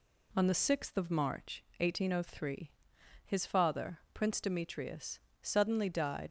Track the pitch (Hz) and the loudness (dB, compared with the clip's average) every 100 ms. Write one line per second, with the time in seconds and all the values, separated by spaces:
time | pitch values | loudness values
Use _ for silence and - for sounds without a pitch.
0 | _ _ _ 190 185 185 - 285 - - | _ _ _ 2 4 4 2 0 0 -4
1 | 170 165 139 - - - _ - 175 - | 0 0 0 -2 -8 -14 _ -2 -2 0
2 | 190 180 175 - 143 - 147 _ _ _ | 0 0 -2 -6 -6 -6 -12 _ _ _
3 | - - - 190 - 190 170 - - 175 | -20 -20 -4 -4 2 4 4 2 -6 -8
4 | - - 214 208 202 180 170 - 127 - | -16 -2 -2 0 -2 -2 -4 -6 -6 -8
5 | - - _ _ - 208 208 226 202 170 | -10 -12 _ _ 0 2 4 2 0 0
6 | 147 151 156 | 0 -2 -6